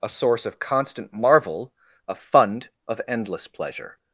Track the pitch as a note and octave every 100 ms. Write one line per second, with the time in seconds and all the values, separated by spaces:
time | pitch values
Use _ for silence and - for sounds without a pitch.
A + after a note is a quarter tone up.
0 | - - B2+ A#2 G#2 - - C3+ C#3 -
1 | - G#2 A#2+ D3+ F#2 D#2+ B2+ _ _ _
2 | - F#2+ _ C#3+ G#2 A2+ - _ - A2+
3 | - A#2+ G2+ E2+ - - D2+ - - -
4 | _